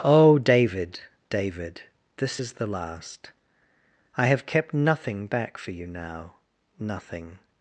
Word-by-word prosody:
Oh, 150 +1 +9
David, 115 -9 +3 0.3
David, 90 -4 -5 0.4
this 135 0 -3
is 125 -2 -7
the 115 -2 -5
last. 85 -4 -9 0.8
I 125 -1 +2
have 135 -2 +3
kept 160 0 0
nothing 145 -9 0
back 115 +2 -4
for - - -10
you 85 -1 -11
now, 85 -1 -12 0.5
nothing. 95 -4 -10
105 Hz, 125 wpm, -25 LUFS, 85-130 Hz, 0.8 s, Oh